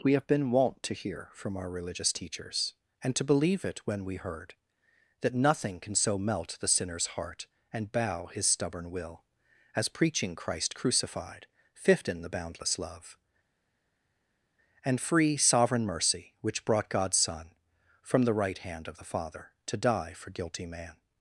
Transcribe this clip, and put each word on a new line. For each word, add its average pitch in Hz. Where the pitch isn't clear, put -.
We 139
have 139
been 143
wont 123
to 110
hear 90
from 98
our 92
religious 90
teachers, -
and 127
to -
believe 151
it -
when 101
we 92
heard, 90
that 127
nothing 123
can -
so 101
melt 95
the -
sinner's 85
heart 85
and 110
bow 95
his 101
stubborn 87
will, 82
as 110
preaching 127
Christ -
crucified; -
fifth -
in 85
the 85
boundless 85
love, 87
and 127
free, 156
sovereign 120
mercy 87
which -
brought 104
God's 95
Son 82
from 131
the 117
right 98
hand 80
of 78
the -
Father, -
to -
die 101
for -
guilty 90
man. 85